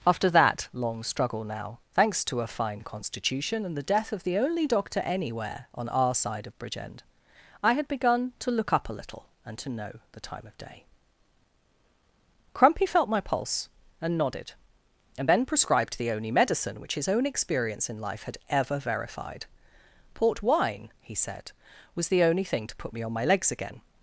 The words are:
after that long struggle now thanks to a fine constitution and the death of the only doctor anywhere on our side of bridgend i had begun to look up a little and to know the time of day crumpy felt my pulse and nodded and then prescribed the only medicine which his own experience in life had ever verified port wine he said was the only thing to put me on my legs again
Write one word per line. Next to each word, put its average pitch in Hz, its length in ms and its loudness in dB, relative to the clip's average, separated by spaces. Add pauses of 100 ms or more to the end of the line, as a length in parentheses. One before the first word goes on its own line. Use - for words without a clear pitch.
after 180 260 4
that 156 420 6
long 117 300 -2
struggle 113 400 -2
now 107 340 -6 (160)
thanks 208 320 2
to 123 160 0
a 113 60 -4
fine 107 340 -4
constitution 135 800 -4
and 170 140 -4
the 143 60 -4
death 208 280 0
of 196 120 -6
the 180 120 0
only 320 300 2
doctor 214 360 0
anywhere 120 760 -4
on 117 140 -4
our 127 260 4
side 107 320 -4
of 113 100 -16
bridgend 107 460 -10 (580)
i 220 120 4
had 285 140 0
begun 247 520 2
to - 100 -2
look 226 240 2
up - 160 0
a 113 40 -6
little - 340 -12 (180)
and 110 140 -10
to - 100 -8
know 110 220 -6 (220)
the 110 60 -16
time 101 280 -10
of 104 100 -20
day - 280 -16 (1700)
crumpy 330 340 6
felt 320 220 2
my 214 120 2
pulse - 480 -4 (320)
and 170 160 0
nodded 127 360 -2 (680)
and 139 100 2
then 202 180 6
prescribed 135 520 2
the 117 160 0
only 110 180 -2
medicine 160 480 2
which - 160 -8
his 147 140 -2
own 226 160 2
experience 127 640 -2
in 110 100 -8
life 101 240 -6
had 113 140 -8 (120)
ever 143 280 2
verified - 680 -6 (680)
port - 280 0
wine 175 600 0
he 110 140 -14
said - 360 -8 (440)
was 170 120 -4
the 180 160 6
only 175 220 4
thing 110 220 -2
to - 100 -12
put - 160 -10
me 113 100 -6
on 113 80 -4
my 117 140 -2
legs 185 260 4
again 117 300 -8 (220)